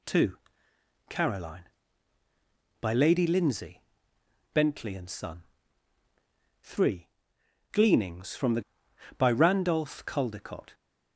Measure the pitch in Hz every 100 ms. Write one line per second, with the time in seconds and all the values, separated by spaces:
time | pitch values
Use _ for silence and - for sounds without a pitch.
0 | - 180 104 - _ _ _ _ _ _
1 | _ - 160 98 82 85 85 _ _ _
2 | _ _ _ _ _ _ _ _ 110 117
3 | 151 170 170 180 165 110 82 - _ _
4 | _ _ _ _ _ 151 151 143 110 95
5 | 92 - 87 85 - _ _ _ _ _
6 | _ _ _ _ _ _ - - 170 90
7 | _ _ _ _ _ _ _ - 220 147
8 | 92 85 92 - 127 117 - _ _ _
9 | - - 123 120 165 196 180 160 147 -
10 | - - 123 101 - - - _ _ _
11 | _